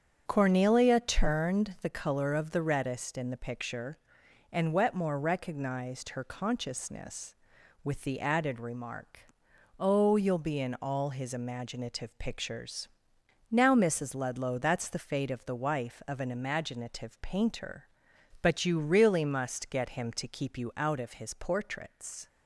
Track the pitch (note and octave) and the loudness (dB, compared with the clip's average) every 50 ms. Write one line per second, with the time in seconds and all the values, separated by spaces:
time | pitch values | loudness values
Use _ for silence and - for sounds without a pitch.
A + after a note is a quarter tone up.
0 | _ _ _ _ _ - - G#3+ G3+ F#3+ F#3 F#3 G3 G3+ A3+ A#3+ B3 B3 A#3+ A#3 | _ _ _ _ _ 0 4 4 6 6 6 6 6 6 6 8 8 8 6 4
1 | A#3+ - - - - D#3 D3+ D#3 E3 F3 F#3 G3+ G#3+ G#3 F#3 - - E3 - - | 4 4 4 6 6 6 4 2 2 2 2 2 0 0 -4 -6 -6 -6 -6 -2
2 | - D#3+ C#3 C#3 C#3 C#3+ D3 D3+ D#3 D#3 - F3 D#3+ D#3 D3 C#3 C3 B2+ B2 A#2+ | -2 0 0 2 2 2 0 0 -2 0 -2 0 2 2 2 2 0 -2 -4 -4
3 | - - - C3 B2+ B2 B2+ - - - A#2+ - - - - A#2+ A#2 C3 D#3+ _ | -8 -8 -6 -4 -4 -4 -4 -4 -6 -6 -6 -6 -6 -6 -6 -6 -8 -8 -10 _
4 | _ _ - _ _ _ _ _ _ _ - E3 E3 D#3+ D#3 F#3 A3 B3 - F#3 | _ _ -20 _ _ _ _ _ _ _ -2 0 0 2 4 4 2 2 2 0
5 | E3 D#3 C#3+ C#3+ C#3 D#3+ F3+ F3+ - - D#3 C#3+ C#3 C3 B2+ B2+ B2+ B2+ B2+ - | 0 0 0 0 0 0 0 0 -4 -8 -6 -4 -4 -4 -4 -4 -6 -6 -8 -10
6 | - - - C3 B2+ _ - - F#3+ G#3+ B3 - - C3+ B2+ - - - - - | -12 -10 -8 -8 -8 _ -8 -4 -2 -2 -2 -2 -4 -8 -8 -8 -8 -10 -10 -12
7 | - - - - - - _ _ _ _ _ _ - - _ _ _ C#3+ C#3 - | -12 -12 -12 -14 -14 -14 _ _ _ _ _ _ -20 -20 _ _ _ -6 -6 -4
8 | - C#3 C3 - - C#3+ D3+ E3 D#3 C#3+ B2+ A#2 A#2 A#2+ A#2+ B2 A#2+ A#2 A2+ G#2 | -4 -4 -4 -2 -2 0 0 0 0 -2 -4 -4 -6 -8 -8 -8 -10 -10 -12 -12
9 | - _ - - - - _ _ _ _ _ _ _ _ _ - F#3 F#3+ G3+ G#3 | -14 _ -20 -20 -20 -20 _ _ _ _ _ _ _ _ _ 0 2 4 6 6
10 | G#3 G#3 G#3 G#3+ G3 G3 F#3 E3 D3 D#3+ D3 C#3+ C3 B2+ B2 - - C3+ C#3 C#3 | 6 6 6 4 4 2 2 2 0 -2 -2 0 -2 -2 -4 -4 -4 -2 0 0
11 | C#3 C#3+ C3 C3+ C3+ A#2+ C3 A#2+ A#2+ B2 B2 B2 B2 A#2 - B2 B2 A#2+ - - | -2 -2 -2 -6 -6 -6 -4 -6 -6 -6 -6 -6 -8 -8 -6 -6 -6 -6 -6 -8
12 | A#2+ A2+ _ _ - B2+ - - - - A#2 A#2 A#2+ - - - - - _ _ | -8 -8 _ _ -6 -6 -4 -4 -6 -6 -6 -8 -10 -10 -10 -10 -12 -12 _ _
13 | _ _ _ _ _ _ _ _ _ _ A3+ A#3 B3+ C4+ C4+ A#3+ G3 D#3+ - - | _ _ _ _ _ _ _ _ _ _ 4 6 6 8 8 8 6 4 2 0
14 | D3 C3 - C3+ C3+ B2+ B2 C3 C3 B2+ B2 B2 C#3 D#3 F3 - - - - E3+ | -4 -6 -4 -4 -4 -4 -2 -2 -2 -2 -2 0 2 2 0 0 -2 -6 -6 -8
15 | - - D3+ C#3 C#3 C3 C3 A#2 - - B2+ A#2 B2+ C#3 D#3 C#3 A#2+ A#2+ - - | -4 -2 -2 -2 -2 -2 -4 -6 -6 -8 -6 -2 -2 -2 0 -2 -2 -6 -10 -12
16 | - - C#3+ B2+ C3+ B2 B2 A#2+ B2+ C3+ D3 D#3+ D#3 - C3 A#2+ A#2 A#2+ - - | -10 -8 -6 -4 -4 -4 -4 -4 -4 -2 -2 -2 -4 -4 -8 -8 -10 -10 -10 -12
17 | - A2+ - _ - - - F#3+ A3+ A3+ - - - - - - - _ _ _ | -12 -12 -12 _ -8 -4 0 2 2 2 0 -4 -12 -12 -12 -14 -18 _ _ _
18 | _ _ _ _ _ _ - - - F3 E3 - - F3+ E3+ D#3+ D3+ D3 F3 G#3 | _ _ _ _ _ _ -14 2 2 2 2 4 0 0 2 2 2 4 6 8
19 | A3+ A3 F#3+ E3+ D3+ D3 C#3 C3+ B2+ B2 - - - - - C3 B2 - - B2+ | 8 8 6 4 0 0 0 -2 -2 -4 -6 -10 -10 -4 -4 -4 -4 -2 -4 -4
20 | A#2+ A#2 A2+ - - B2+ - - C#3+ B2+ - B2+ A#2+ A2+ - - D3+ D#3 D3+ B2 | -4 -4 -4 -6 -8 -8 -6 -6 -6 -6 -4 -6 -8 -8 -6 -2 -2 -2 -2 -2
21 | A#2+ A2+ - - A2+ - - - - - F3 G3+ G#3+ - - - - - _ _ | -6 -10 -10 -12 -12 -12 -10 -8 -4 -2 -2 -2 -2 -6 -10 -12 -12 -16 _ _
22 | - - - - - _ _ _ _ | -14 -14 -12 -14 -16 _ _ _ _